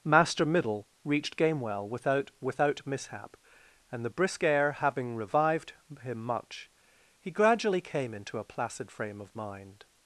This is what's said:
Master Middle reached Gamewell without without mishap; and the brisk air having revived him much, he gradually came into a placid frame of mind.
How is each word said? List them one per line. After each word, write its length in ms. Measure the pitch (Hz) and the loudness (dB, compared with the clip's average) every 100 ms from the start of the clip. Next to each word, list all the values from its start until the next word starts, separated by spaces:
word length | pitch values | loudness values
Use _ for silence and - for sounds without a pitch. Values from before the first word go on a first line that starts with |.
Master 440 | 156 151 165 - 151 | 8 6 6 2 2
Middle 400 | 170 123 104 - _ | 2 2 -4 -8 _
reached 320 | 147 147 151 - | -2 -2 -2 0
Gamewell 500 | 160 151 117 101 101 | 0 2 -4 -4 -6
without 440 | 120 143 139 135 _ | -2 0 0 -2 _
without 460 | 131 - 147 - 135 | -6 0 0 0 -6
mishap; 500 | 135 - 104 113 - _ - - _ _ | -8 -8 -12 -14 -20 _ -20 -20 _ _
and 120 | 120 | -6
the 60 | 117 | -6
brisk 340 | 135 185 - | -2 -2 2
air 280 | 170 143 147 | 2 4 2
having 440 | 143 147 131 123 | 2 0 0 -4
revived 580 | 113 101 151 156 160 - - _ 143 | -6 0 2 4 2 -4 -20 _ -14
him 160 | 127 113 | -10 -8
much, 540 | 117 113 - - - _ _ _ _ _ | -4 -4 -6 -18 -18 _ _ _ _ _
he 100 | 190 | -8
gradually 520 | 165 214 233 220 185 | 4 4 4 2 0
came 340 | - 151 127 | -2 -4 -4
into 240 | 104 98 113 | -6 -8 -8
a 40 | |
placid 460 | 101 - 117 - 107 | -8 -6 -6 -6 -12
frame 320 | - 107 104 | -6 -8 -8
of 140 | 98 | -12
mind. 500 | 110 107 98 98 101 - _ | -8 -8 -10 -16 -20 -20 _